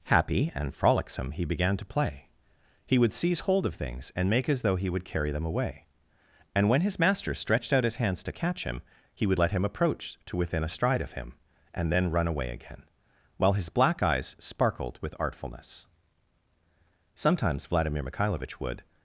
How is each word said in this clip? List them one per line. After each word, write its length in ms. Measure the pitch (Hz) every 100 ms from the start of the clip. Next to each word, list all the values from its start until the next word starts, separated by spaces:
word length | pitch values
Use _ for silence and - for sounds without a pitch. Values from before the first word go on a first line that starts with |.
Happy 460 | - 92 - 78 156
and 200 | - 73
frolicsome 580 | - 110 131 - - 67
he 140 | 76
began 320 | 80 80 90 98
to 80 |
play; 440 | - 147 120 69 - _ _ _ _ _ -
he 100 | 131
would 160 | 117
seize 280 | - 175 175
hold 260 | - 190 120
of 80 |
things 400 | - 65 60 -
and 140 | - 92
make 200 | 117 131
as 140 | 131
though 140 | 110 92
he 120 | 95
would 140 | 90
carry 300 | - 80 73
them 120 | 73
away, 420 | 80 101 110 69 _ _ _ _ _ _ _
and 140 | - 101
when 120 | 131
his 200 | 190 180
master 340 | 170 202 -
stretched 380 | 69 - 110 -
out 100 | 135
his 140 | 117 -
hands 260 | 107 92
to 100 | -
catch 300 | - 170 180
him, 180 | - 62 - _ _
he 140 | - 101
would 140 | 87
let 140 | 85
him 120 | 95
approach 540 | 101 - 170 - - - -
to 100 | 87
within 260 | 87 82
a 60 | 80
stride 320 | - 123 131
of 120 | 71
him, 200 | - 60 - _ _ _
and 160 | - 85
then 200 | 90 90
run 180 | 85 85
away 220 | 78 64
again, 320 | 58 - - - _ _ _ _ _
while 160 | 92
his 160 | 101 82
black 320 | - 139 175
eyes 340 | 90 67 - -
sparkled 600 | - - 117 - 62 -
with 160 | 78 -
artfulness. 680 | 76 - 67 58 - - - _ _ _ _ _ _ _ _ _ _ _ _
Sometimes 520 | - 147 180 95 71 -
Vladimir 360 | 85 78 76
Mikhailovich 580 | 67 - 104 78 64 -
would 240 | 65 53 - _